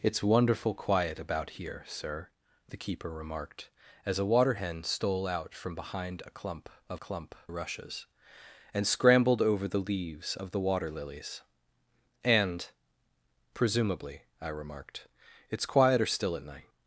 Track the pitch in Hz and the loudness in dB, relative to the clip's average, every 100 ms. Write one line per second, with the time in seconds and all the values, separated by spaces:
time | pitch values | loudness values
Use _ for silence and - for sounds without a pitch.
0 | 147 - 104 113 120 113 - - - 95 | 2 2 4 6 6 4 0 -2 2 2
1 | 85 80 80 80 76 - 82 76 - - | 2 -4 -2 -2 -2 -8 -8 -10 -12 -8
2 | 78 76 - _ _ _ - - - 92 | -6 -6 -10 _ _ _ -16 -10 -6 -6
3 | 85 80 80 80 73 - - _ - - | -6 -8 -6 -6 -6 -12 -20 _ -20 -8
4 | - 95 98 117 131 113 90 82 82 - | -4 0 4 6 4 2 -4 -4 -6 -2
5 | 101 95 95 87 80 - 95 85 - 95 | 0 0 -2 -4 -6 -10 -8 -8 -6 -6
6 | 90 87 - - 98 82 - - _ 90 | -6 -8 -12 -10 -8 -8 -12 -20 _ -10
7 | - 92 78 - - 85 80 - - - | -6 -8 -8 -18 -10 -8 -8 -10 -10 -14
8 | - _ - - - - - 104 101 - | -14 _ -20 -20 -20 -20 -6 -2 0 6
9 | 127 127 123 117 110 101 98 104 95 98 | 8 8 6 4 4 2 0 0 0 -2
10 | 85 78 - - 98 101 95 92 82 78 | -2 -8 -10 -8 -4 -2 0 0 -2 -6
11 | 71 71 - - _ _ _ _ _ _ | -8 -10 -12 -14 _ _ _ _ _ _
12 | _ _ 127 113 98 87 - _ _ _ | _ _ 4 4 4 -2 -10 _ _ _
13 | _ _ _ _ _ - 117 117 107 85 | _ _ _ _ _ 0 2 2 0 -2
14 | 71 69 _ _ 80 76 76 71 - - | -6 -12 _ _ -8 -6 -8 -10 -12 -18
15 | - _ - - _ 107 - 139 131 127 | -20 _ -20 -20 _ -6 2 6 6 6
16 | 110 - 98 82 73 67 - _ | 2 0 -2 -4 -8 -16 -20 _